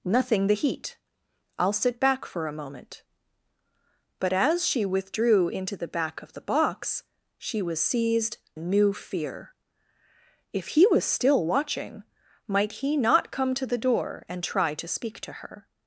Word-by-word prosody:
"Nothing 220 -1 +2
the 210 - +5
heat 280 +7 -3 0.6
I'll 185 +3 +2
sit 245 +2 +1
back 265 0 +2
for 165 -3 -5
a 150 - -5
moment." 145 -3 -11 1.2
But 185 0 0
as 320 - +3
she 230 -6 +2
withdrew 195 0 +2
into 190 +2 -5
the 170 - -5
back 160 -2 -4
of - - -17
the - - -11
box, - - 0 0.3
she 215 -4 -4
was 170 -4 -2
seized 230 -2 +1 0.2
new 200 +4 +2
fear. 185 - -7 1.0
If - - -4
he 325 +5 +7
was - - +3
still 265 - +3
watching, 280 - -2 0.4
might 205 +1 +1
he 280 +3 -2
not 235 -5 +3
come 260 -1 0
to 260 0 -2
the 245 -1 -1
door 250 +1 -1
and 180 -1 -7
try 155 -1 +1
to 170 +2 -7
speak 225 +4 -4
to - - -8
her? - - -14
210 Hz, 160 wpm, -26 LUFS, 180-255 Hz, 1.2 s, he